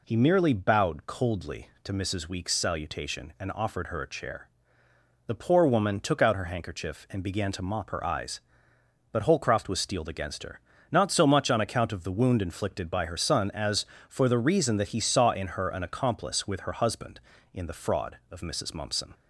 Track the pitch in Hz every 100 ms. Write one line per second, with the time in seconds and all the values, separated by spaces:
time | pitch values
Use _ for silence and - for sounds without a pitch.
0 | _ 113 135 190 170 107 90 107 92 76
1 | - - 123 104 76 60 - _ - 98
2 | 92 92 80 90 85 - 98 82 76 -
3 | 76 - 62 - 98 - 107 92 82 85
4 | 67 - 65 - - _ _ _ _ _
5 | _ _ - 113 - 175 156 117 104 101
6 | - 156 120 98 85 90 87 82 78 73
7 | - 101 92 98 98 98 92 107 - -
8 | 87 73 60 - _ _ _ _ _ _
9 | _ 113 110 160 - 113 - 90 - 92
10 | 80 76 76 - - - _ _ _ 165
11 | 190 - 143 143 - 117 104 127 113 98
12 | 95 92 127 123 92 - 101 - 85 92
13 | 85 85 - 143 98 104 104 101 - -
14 | - - 131 120 120 202 123 104 101 113
15 | - - 117 98 95 - 92 92 87 -
16 | 127 117 67 - - 95 - - 117 -
17 | - - _ - _ - 82 80 - 85
18 | 55 - _ 90 85 - - 82 65 -
19 | - -